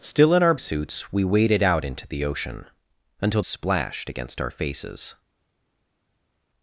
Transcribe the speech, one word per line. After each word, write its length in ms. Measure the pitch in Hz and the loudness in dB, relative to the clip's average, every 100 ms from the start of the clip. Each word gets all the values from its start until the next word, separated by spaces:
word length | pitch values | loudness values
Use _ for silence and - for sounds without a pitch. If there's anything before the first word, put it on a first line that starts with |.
Still 300 | - - 156 | 0 4 6
in 80 | 180 | 6
our 140 | 170 151 | 4 2
suits 540 | - 76 73 - - | -2 -4 -4 -8 -4
we 100 | 101 | -2
waded 400 | 92 104 110 101 | 2 2 4 4
out 220 | 95 82 | 4 2
into 200 | 69 65 | -2 -8
the 200 | - 71 | -8 -4
ocean, 400 | 71 71 - 53 - _ _ _ _ _ | -2 -4 -8 -10 -16 _ _ _ _ _
until 200 | 104 107 | 0 0
splashed 640 | - - 92 92 55 - - | 0 -2 -2 -2 -2 -8 -8
against 320 | 64 62 - | -8 -8 -6
our 80 | 64 | -6
faces. 680 | - 76 69 50 50 - - _ _ _ _ _ _ _ _ _ _ _ _ _ _ | -4 -4 -2 -4 -6 -8 -10 _ _ _ _ _ _ _ _ _ _ _ _ _ _